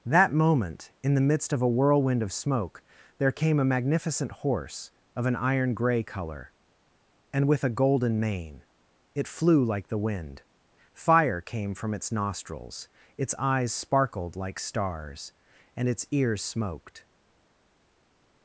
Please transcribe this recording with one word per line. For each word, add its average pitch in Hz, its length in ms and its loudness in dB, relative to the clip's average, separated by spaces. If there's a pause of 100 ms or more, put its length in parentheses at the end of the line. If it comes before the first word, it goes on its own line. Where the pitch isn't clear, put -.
That 160 280 4
moment, 135 600 2 (100)
in 139 100 2
the 139 80 4
midst 147 320 2
of 123 80 0
a 123 80 4
whirlwind 131 540 4
of 95 100 -4
smoke, 120 480 -2 (380)
there 135 120 4
came 156 280 2
a 135 60 4
magnificent 135 640 0
horse - 580 -4 (260)
of 120 120 -2
an 123 80 2
iron 127 400 0
grey 120 260 0
colour, 80 520 -8 (760)
and 139 160 2
with 147 160 2
a 135 60 2
golden 123 500 2
mane. 87 460 -4 (500)
It 139 140 -4
flew 165 340 4
like 104 260 0
the 110 100 -4
wind. 90 460 -4 (500)
Fire 147 480 2
came 101 320 -6
from 107 200 -4
its 101 200 -6
nostrils. 92 760 -6 (300)
Its - 200 -4
eyes 131 360 -2
sparkled 104 640 -2
like 95 200 -8
stars, 80 760 -6 (420)
and 123 140 0
its - 220 -4
ears 123 300 0
smoked. - 640 -6 (1400)